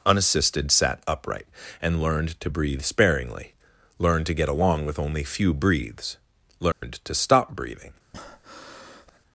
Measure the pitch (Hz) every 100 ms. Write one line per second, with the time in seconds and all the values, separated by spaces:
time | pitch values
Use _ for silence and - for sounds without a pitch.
0 | 98 98 90 78 - 73 71 - 69 -
1 | - 78 - 50 - - - - 85 82
2 | 78 78 80 80 - 73 73 67 - -
3 | 101 71 60 50 - _ _ _ _ _
4 | 87 82 80 78 73 71 92 78 73 73
5 | 73 78 71 - 95 73 98 76 58 -
6 | - - _ _ _ _ 85 - 60 -
7 | - - - 131 - 67 58 52 - -
8 | _ - - - - - - - - -
9 | - _ _